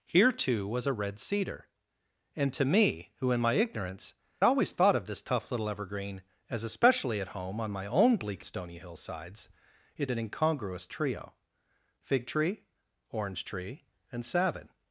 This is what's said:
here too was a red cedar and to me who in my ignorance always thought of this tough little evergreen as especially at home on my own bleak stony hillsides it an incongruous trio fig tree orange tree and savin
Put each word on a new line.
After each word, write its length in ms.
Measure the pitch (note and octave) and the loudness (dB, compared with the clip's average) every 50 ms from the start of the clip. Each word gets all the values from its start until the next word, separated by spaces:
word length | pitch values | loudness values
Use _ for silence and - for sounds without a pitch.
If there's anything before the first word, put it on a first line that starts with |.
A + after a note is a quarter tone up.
| _ | _
here 280 | - - E3+ A3 C4 | 4 6 6 6 6
too 360 | B3 - - - B2 G#2+ G2 | 4 2 0 2 2 2 0
was 200 | G2+ A2+ B2 B2 | -2 -2 -2 0
a 60 | C#3 B2+ | -2 0
red 260 | G#2 G#2 G2+ G2+ A2 | 0 -2 -2 -4 -6
cedar 480 | - - G3+ G#3 F#3+ A#2 D#2 D2 - _ _ _ _ _ _ _ _ _ _ _ _ _ _ | -6 -2 -2 -2 -2 -2 -6 -10 -12 _ _ _ _ _ _ _ _ _ _ _ _ _ _
and 180 | D#3+ C#3+ C#3 C3+ | -2 0 0 2
to 120 | - - | 2 2
me 460 | C3 D#3+ G#3+ A3 C#3+ D#2+ E2 - _ _ | 4 6 4 4 4 2 -4 -12 _ _
who 140 | _ B2+ B2+ | _ 0 2
in 80 | B2 A#2+ | 2 4
my 140 | A#2+ A#2 A#2+ | 4 2 4
ignorance 640 | D#3 A#3 A3+ - A2+ G2 F#2 F#2+ G2 - - - _ _ _ _ _ F#3+ | 2 0 0 -2 -4 -4 -4 -6 -8 -12 -14 -16 _ _ _ _ _ 2
always 280 | A3+ C#4 C#4 F#3+ - | 4 4 4 0 0
thought 240 | - - F3 G3+ E3+ | 2 4 4 4 4
of 100 | A#2+ F#2 | 2 0
this 160 | G2 G#2 - | -2 -6 -6
tough 300 | - - B2+ A#2 - - | -2 -2 -2 -2 0 -2
little 160 | C3 A2+ A2 G#2+ | -4 -2 -2 -2
evergreen 540 | G#2 F#2+ G2+ F2+ G2+ G2+ G2 G2+ G2 F#2 - _ _ _ _ _ | -2 -4 -6 -6 -4 -6 -4 -6 -8 -10 -12 _ _ _ _ _
as 140 | C#3 A2+ A2 | -4 -4 -2
especially 560 | A2 - - A#3+ B3 - - - B2+ A2 G#2 | -4 0 4 4 4 4 4 -2 -2 0 -2
at 100 | G2 F#2 | -2 -4
home 300 | - G2 F#2 F#2+ G2+ A2 | -6 -6 -4 -4 -4 -4
on 100 | A2 G#2+ | -4 -4
my 160 | G2+ F#2+ F#2+ | -4 -4 -4
own 300 | G#2 A2+ D3+ G#3+ C4 B3 | 0 4 6 6 6 4
bleak 280 | F#3 A2 G#2 G2 - - | 2 0 -4 -4 -4 -6
stony 340 | - - G#2 F2+ F2 E2+ | -6 -6 -6 -6 -6 -10
hillsides 720 | E2+ F2+ F2 E2+ - - - F2 D#2+ E2 F2+ G2+ - - - _ _ _ _ _ _ _ _ _ | -12 -12 -10 -10 -8 -8 -6 -8 -8 -8 -10 -12 -12 -14 -14 _ _ _ _ _ _ _ _ _
it 160 | - D3 B2 | -6 -2 -2
an 80 | B2 A2+ | 0 -2
incongruous 680 | A2+ G#2+ - - D#3+ D#3+ D#3+ C3 G#2+ F#2+ F#2 F2+ - | -2 -4 -2 0 2 2 2 0 -2 -4 -4 -6 -8
trio 480 | - - - D#3 C#3 G#2+ D#2 D2+ - _ _ _ _ _ _ _ _ _ _ _ _ _ _ | -10 -4 -2 -2 -2 -2 -4 -8 -12 _ _ _ _ _ _ _ _ _ _ _ _ _ _
fig 260 | _ - C#3 B2+ A#2 | _ 0 0 0 0
tree 380 | - - D3+ D3+ E3+ A3 - _ _ _ _ _ _ _ _ _ _ | -2 -2 0 0 0 -2 -4 _ _ _ _ _ _ _ _ _ _
orange 340 | - A2 G#2 G2 F#2+ - - | -4 -4 -4 -2 -4 -6 -8
tree 400 | - - F#2 F2+ G2 C3 - _ _ _ _ _ _ | -6 -6 -6 -6 -6 -10 -12 _ _ _ _ _ _
and 140 | - A#2+ A#2+ | -8 -8 -6
savin 440 | - - F3 F#3 F3+ - F2 - - _ _ _ _ | -2 0 0 0 0 -2 -4 -12 -14 _ _ _ _